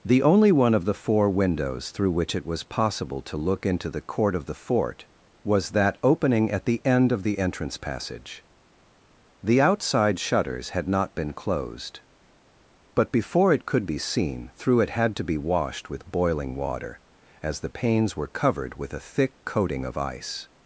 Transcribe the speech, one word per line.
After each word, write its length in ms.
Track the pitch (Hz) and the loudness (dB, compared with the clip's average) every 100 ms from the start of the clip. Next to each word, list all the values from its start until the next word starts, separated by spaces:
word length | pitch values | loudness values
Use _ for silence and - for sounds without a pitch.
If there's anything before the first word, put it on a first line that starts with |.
The 200 | 98 127 | 4 4
only 280 | 143 196 214 | 6 6 8
one 220 | 151 120 | 6 6
of 120 | 110 | 4
the 100 | 90 | 2
four 340 | - - 107 104 | -2 0 4 4
windows 600 | 95 95 76 69 64 - | 4 2 2 -2 -4 -8
through 200 | - 98 | 0 2
which 220 | 85 82 | 2 0
it 100 | 92 | -4
was 200 | 78 82 | -4 -8
possible 580 | - - 110 - 71 67 | -4 -2 0 -2 -8 -8
to 160 | - 78 | -6 -4
look 300 | 80 95 101 | -2 0 0
into 200 | 90 82 | -2 -4
the 140 | 78 | -8
court 320 | - - 104 | -8 0 0
of 120 | 90 | 0
the 100 | 73 | -6
fort 500 | 73 - 120 64 - - _ _ _ | -12 -2 0 0 -6 -20 _ _ _
was 280 | - 104 - | 0 0 2
that 280 | 104 101 - | 2 2 2
opening 480 | 127 156 143 113 110 | 2 2 2 2 2
at 160 | 98 | 0
the 180 | - 117 | -2 -2
end 280 | 135 127 127 | 2 2 2
of 100 | 117 | 2
the 160 | 101 98 | -2 -2
entrance 400 | 92 - 73 - | -2 -2 -8 -8
passage. 680 | 76 65 - 60 - - _ _ _ _ _ _ _ _ _ _ | -8 -8 -10 -12 -14 -18 _ _ _ _ _ _ _ _ _ _
The 160 | 98 123 | 2 4
outside 580 | 147 208 - 123 107 92 | 4 2 0 2 2 0
shutters 520 | - 113 69 64 64 | 0 0 0 -6 -6
had 180 | 92 87 | -4 0
not 280 | 95 98 | 0 0
been 180 | - 76 | -4 -6
closed; 680 | - - 82 62 58 - - _ _ _ _ _ _ _ _ _ | -6 -4 -4 -4 -10 -16 -18 _ _ _ _ _ _ _ _ _
but 160 | - 113 | 0 2
before 400 | 117 - 170 196 | 0 0 2 4
it 140 | 135 | 2
could 200 | - 127 | 2 -2
be 140 | 92 73 | 0 -4
seen 520 | - 127 80 62 60 | -4 -2 -2 -4 -12
through 240 | - - 120 | -4 2 4
it 120 | 101 | 2
had 260 | - 117 104 | 0 -2 -2
to 60 | |
be 120 | 85 78 | -4 -2
washed 520 | 76 87 69 - - | 0 0 0 -6 -10
with 200 | 69 - | -12 -6
boiling 460 | 90 87 78 67 | 0 0 0 -4
water, 460 | 67 69 62 58 60 _ _ _ - | -4 -4 -6 -8 -14 _ _ _ -10
as 200 | 78 76 | -8 -6
the 120 | 76 | -8
panes 420 | - 120 113 110 | -4 0 2 0
were 140 | - 71 | -2 -8
covered 460 | - 139 73 64 | -2 -2 -2 -8
with 180 | 69 71 | -8 -8
a 80 | 73 | -8
thick 320 | - - 135 _ | -6 -2 -2 _
coating 380 | - 110 90 67 | -6 -2 -2 -2
of 140 | 64 64 | -6 -6
ice. 500 | 69 62 - - - _ | -6 -8 -12 -12 -14 _